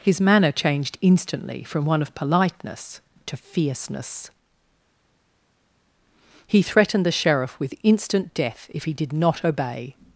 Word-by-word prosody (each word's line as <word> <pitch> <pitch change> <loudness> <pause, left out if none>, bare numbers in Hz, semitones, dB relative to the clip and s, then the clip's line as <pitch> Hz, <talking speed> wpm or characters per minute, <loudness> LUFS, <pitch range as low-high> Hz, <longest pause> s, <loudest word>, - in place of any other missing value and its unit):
His 195 -3 +2
manner 195 -4 +6
changed 145 -2 -1
instantly 185 -2 +1
from 155 -2 -4
one 155 0 +1
of 145 - -7
politeness 175 +5 -2 0.3
to - - -8
fierceness. 150 - -6 2.2
He 210 - +5
threatened 200 0 +3
the - - +2
sheriff 140 -6 0
with 140 -2 -5
instant 205 -4 +1
death 115 -2 -4
if 150 - -9
he 160 - -3
did 150 -1 -6
not 160 +1 0
obey. 135 -5 -4
160 Hz, 130 wpm, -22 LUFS, 140-190 Hz, 2.2 s, manner